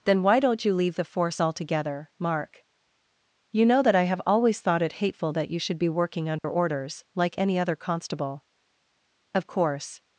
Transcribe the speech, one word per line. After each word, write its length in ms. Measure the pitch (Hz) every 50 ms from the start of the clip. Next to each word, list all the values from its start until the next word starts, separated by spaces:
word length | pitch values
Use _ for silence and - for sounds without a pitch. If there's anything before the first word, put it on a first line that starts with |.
| _
"Then 180 | 202 196 190 180
why 160 | 196 214 269
don't 260 | 269 262 233 226 -
you 80 | 214 190
leave 220 | 180 180 180 165
the 100 | - 170
force 360 | - - 185 175 170 165 -
altogether, 680 | 170 160 160 - 165 147 165 156 151 151 143 139 151 _ _ _
Mark? 460 | 175 170 165 151 - - _ - _ _ _ _ _ _ _ _ _ _ _ _ _ _ _ _ _ _
You 140 | - 214 233
know 160 | 233 247 269
that 140 | 262 240 196
I 80 | 185 180
have 180 | 180 185 180 -
always 340 | - 202 226 240 233 214 -
thought 220 | - 190 170 170
it 120 | 170 156 -
hateful 380 | - 208 196 - - 175 160
that 180 | 156 165 156 -
you 80 | 160 170
should 200 | - - 180 156
be 100 | 175 170
working 420 | 156 175 175 165 - 170 160 156
under 180 | 156 156 - 151
orders, 560 | - 175 175 165 151 139 135 135 - - _ _ _
like 240 | 180 175 175 - -
any 200 | 196 196 185 180
other 180 | 180 175 160
constable." 680 | _ - - 170 165 - - - 147 147 139 139 147 _ _ _ _ _ _ _ _ _ _ _ _ _ _ _ _ _ _ -
"Of 120 | 190 165
course 540 | - - 196 175 156 143 143 - - - - _ _ _